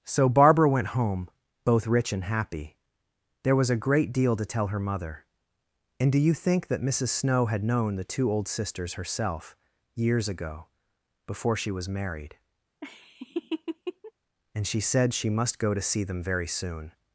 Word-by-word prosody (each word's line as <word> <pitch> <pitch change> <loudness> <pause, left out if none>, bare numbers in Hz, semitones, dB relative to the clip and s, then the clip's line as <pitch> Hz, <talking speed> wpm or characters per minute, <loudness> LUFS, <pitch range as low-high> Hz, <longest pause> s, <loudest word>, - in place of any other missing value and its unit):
So 135 -2 +3
Barbara 150 +4 +8
went 135 -3 +1
home 100 -7 -2 0.4
both 115 -2 +3
rich 120 0 +2
and 95 -2 -3
happy. 90 -7 -5 0.7
There 135 0 +4
was 135 -1 +3
a 125 - +2
great 140 +5 +2
deal 130 -2 +2
to 110 0 -4
tell 105 0 -2
her 105 +1 -3
mother; 90 -6 -6 0.7
and 135 +2 +4
do 140 - +3
you 155 +4 +5
think 180 +3 0
that 125 - -1
Missus 130 -1 0
Snow 130 -2 +2
had 105 -1 -2
known 110 -4 0
the 95 - -6
two 130 +3 -1
old 105 -1 -2
sisters 90 -5 -4
herself, 90 - -5 0.4
years 115 -2 0
ago, 80 -3 -9 0.6
before 110 +2 -2
she 105 - -3
was 95 -1 -6
married, 90 -7 -7 2.2
and 105 -2 -3
she 110 - -1
said 125 +3 +3
she 110 - -1
must 115 +2 0
go 105 -2 0
to 100 - -3
see 105 +1 0
them 90 -2 -6
very 90 -2 -2
soon. 80 -2 -6
110 Hz, 170 wpm, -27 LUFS, 95-125 Hz, 2.2 s, Barbara